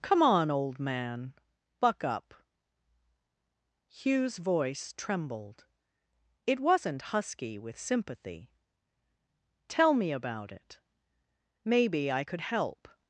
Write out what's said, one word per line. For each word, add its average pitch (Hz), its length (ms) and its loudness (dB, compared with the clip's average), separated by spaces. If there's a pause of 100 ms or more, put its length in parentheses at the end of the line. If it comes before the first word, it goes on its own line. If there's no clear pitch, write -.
"Come 349 220 4
on, 180 260 6
old 139 300 -2
man; 127 540 -4 (460)
buck - 240 2
up." 117 300 -4 (1500)
Hugh's 262 500 -2
voice 165 560 -2
trembled; 123 720 -6 (800)
it 262 120 2
wasn't 262 420 2
husky 123 560 -4
with 113 220 -12
sympathy. 120 720 -6 (1160)
"Tell 320 260 4
me 202 180 2
about 117 400 -6
it. - 280 -18 (840)
Maybe 214 460 4
I 131 120 0
could 170 200 -6
help." 165 480 -4 (220)